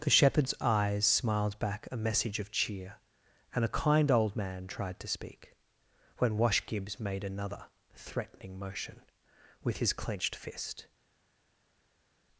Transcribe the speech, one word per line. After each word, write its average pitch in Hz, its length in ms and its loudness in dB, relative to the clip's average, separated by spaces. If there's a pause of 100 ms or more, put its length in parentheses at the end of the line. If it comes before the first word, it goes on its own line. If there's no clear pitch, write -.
The - 80 0
shepherd's - 500 6
eyes 104 460 2
smiled 107 540 2
back 104 320 -2
a - 40 -4
message 110 440 0
of 101 120 -6
cheer, 95 440 -4 (580)
and 117 100 2
a 113 40 2
kind 151 420 4
old 110 260 4
man 92 300 -4
tried 95 360 -6
to 110 60 -8
speak, - 480 -10 (640)
when 107 220 0
Wash 113 260 2
Gibbs 98 340 -6
made 98 240 -2
another 98 440 -6 (260)
threatening - 640 -8
motion, - 460 -8 (600)
with 123 140 0
his 110 160 0
clenched - 420 -4
fist. - 520 -10 (1500)